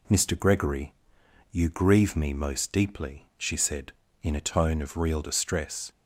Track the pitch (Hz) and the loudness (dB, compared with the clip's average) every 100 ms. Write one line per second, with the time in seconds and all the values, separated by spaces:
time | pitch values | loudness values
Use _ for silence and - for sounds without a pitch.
0 | _ 101 - 87 95 98 73 69 69 _ | _ 0 2 2 2 4 0 -4 -8 _
1 | _ _ _ _ _ 87 85 - 92 101 | _ _ _ _ _ 0 0 2 6 6
2 | 104 78 73 69 71 67 - 95 101 - | 6 0 -2 -2 -4 -4 -2 0 -2 -4
3 | 73 69 _ _ - 82 - 73 67 _ | -10 -10 _ _ -8 -4 -4 -4 -10 _
4 | _ _ 80 76 - 87 80 80 73 85 | _ _ -4 -4 0 2 2 0 -4 -2
5 | 82 78 - - - 87 71 - - _ | -2 -2 -2 -6 -2 -4 -4 -10 -12 _